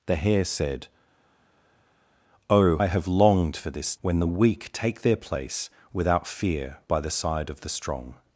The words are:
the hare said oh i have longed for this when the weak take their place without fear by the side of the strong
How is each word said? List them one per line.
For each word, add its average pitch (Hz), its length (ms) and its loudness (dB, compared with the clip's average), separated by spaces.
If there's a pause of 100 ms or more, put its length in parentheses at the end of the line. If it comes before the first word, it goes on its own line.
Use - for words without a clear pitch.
the 92 80 2
hare 98 300 2
said 69 420 -6 (1600)
oh 95 300 6
i 101 80 2
have 87 220 0
longed 92 500 4
for - 140 -8
this 73 300 -8
when 87 180 0
the 82 80 2
weak 95 460 0
take - 300 -6
their 117 160 2
place - 500 -8 (240)
without 87 340 0
fear 71 520 -4 (100)
by 78 140 0
the 78 80 -6
side 78 400 -4
of 73 100 -12
the - 80 -12
strong 64 480 -8 (200)